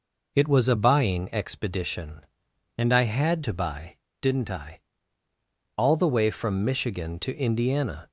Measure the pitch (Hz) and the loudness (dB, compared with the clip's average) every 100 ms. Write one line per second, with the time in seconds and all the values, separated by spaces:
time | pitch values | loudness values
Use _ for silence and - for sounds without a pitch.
0 | _ _ _ - 147 135 117 113 117 143 | _ _ _ 0 4 4 4 4 4 4
1 | 113 90 92 110 - - 101 92 87 - | 2 0 -2 -4 -4 -4 -4 -4 -4 -6
2 | 78 78 _ _ _ _ _ - 120 123 | -8 -12 _ _ _ _ _ -2 2 2
3 | 120 117 156 170 139 95 85 73 80 _ | 2 0 0 0 -2 -2 -4 -4 -12 _
4 | _ _ 135 131 110 90 73 78 _ _ | _ _ 0 0 -2 -6 -10 -18 _ _
5 | _ _ _ _ _ _ _ - 123 156 | _ _ _ _ _ _ _ 0 2 2
6 | 170 123 110 - 110 95 107 131 120 92 | 2 4 2 0 -2 0 0 0 -2 -4
7 | 82 85 - - 123 113 120 143 123 78 | -6 -4 -6 -2 -2 0 0 0 -2 -6
8 | - | -12